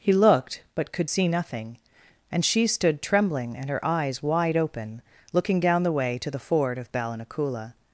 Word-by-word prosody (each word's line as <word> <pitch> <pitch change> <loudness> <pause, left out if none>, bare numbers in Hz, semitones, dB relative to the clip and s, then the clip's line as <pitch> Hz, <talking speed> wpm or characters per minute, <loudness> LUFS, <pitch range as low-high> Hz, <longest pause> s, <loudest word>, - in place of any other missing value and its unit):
He 200 -2 +5
looked, 195 -8 +5
but 160 - -4
could 170 -5 -2
see 190 -2 +2
nothing; 120 -10 -4 0.6
and 170 0 +1
she 225 0 +4
stood 170 -10 +2
trembling 150 - 0
and 135 +1 -8
her 140 - -3
eyes 145 -5 -1
wide 165 +2 +1
open, 120 -8 -3 0.3
looking 180 +2 +2
down 175 0 +3
the 175 -1 +1
way 125 -5 -1
to 150 - -6
the 140 - -6
ford 135 -2 0
of 125 -2 -10
Ballinacoola. 115 0 -5
150 Hz, 180 wpm, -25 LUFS, 125-175 Hz, 0.6 s, He